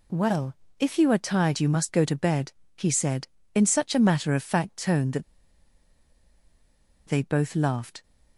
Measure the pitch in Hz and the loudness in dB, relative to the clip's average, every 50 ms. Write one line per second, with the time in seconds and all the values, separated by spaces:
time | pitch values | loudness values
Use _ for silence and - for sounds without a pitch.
0 | _ _ 185 165 202 220 202 156 135 135 - _ - - - _ 269 277 - - | _ _ -4 -2 -2 0 -2 -2 -4 -6 -10 _ -20 -20 -6 _ -4 -2 2 2
1 | 320 277 226 196 - - 196 190 175 160 147 - 151 147 151 160 160 - - 175 | 4 4 4 0 0 0 0 2 2 2 2 2 0 0 2 0 -2 0 2 2
2 | 156 151 151 143 - 175 160 139 139 - _ - - - _ - - 175 135 - | 2 2 0 -2 0 0 0 0 -2 -6 _ -20 -20 -20 _ -4 -2 -2 0 0
3 | - 143 131 131 - _ _ _ _ _ _ 208 214 - - 294 294 - - 262 | -2 -2 -2 -4 -6 _ _ _ _ _ _ 2 2 2 2 -2 -2 0 2 4
4 | 226 196 165 147 - 151 143 139 - - - 175 160 196 _ - - 190 175 147 | 4 4 4 2 0 0 -2 -2 -2 0 -2 -2 -2 -2 _ -8 -2 0 0 0
5 | 131 131 127 143 - _ _ _ _ _ _ _ _ _ _ _ _ _ _ _ | 0 0 -2 -4 -8 _ _ _ _ _ _ _ _ _ _ _ _ _ _ _
6 | _ _ _ _ _ _ _ _ _ _ _ _ _ _ _ _ _ _ _ _ | _ _ _ _ _ _ _ _ _ _ _ _ _ _ _ _ _ _ _ _
7 | _ - 151 143 139 _ 156 147 147 - - 165 151 139 127 120 120 - _ - | _ -2 -2 -2 -2 _ 0 -2 -2 -2 -2 -2 0 0 -2 -4 -8 -12 _ -20
8 | _ _ _ _ _ _ _ | _ _ _ _ _ _ _